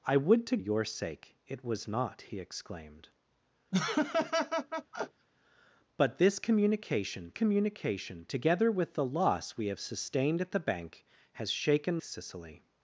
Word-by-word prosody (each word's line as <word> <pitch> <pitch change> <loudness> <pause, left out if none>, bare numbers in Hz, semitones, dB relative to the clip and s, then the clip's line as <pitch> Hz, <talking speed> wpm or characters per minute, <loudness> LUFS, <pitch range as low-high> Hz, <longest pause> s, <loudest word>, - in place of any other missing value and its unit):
"I 135 +1 +5
would 225 +12 +5
to 250 - +2
Your 110 - 0
sake, 110 0 -7
it 125 - -10
was 115 -3 -3
not!" 115 +1 -3
he - - -9
exclaimed. 75 0 -11 2.9
"But - - +3
this 195 +2 +6
communication 205 - +1
communication 205 - 0
together 170 - +3
with 185 -6 -1
the 145 - +1
loss 160 +9 +1
we 110 - -3
have 100 -1 -3
sustained 145 +5 0
at 185 0 -3
the 200 - +1
bank, 85 - -5 0.3
has - - -5
shaken 150 +3 +2
Cicely. 85 - -11
145 Hz, 125 wpm, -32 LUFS, -, 2.9 s, this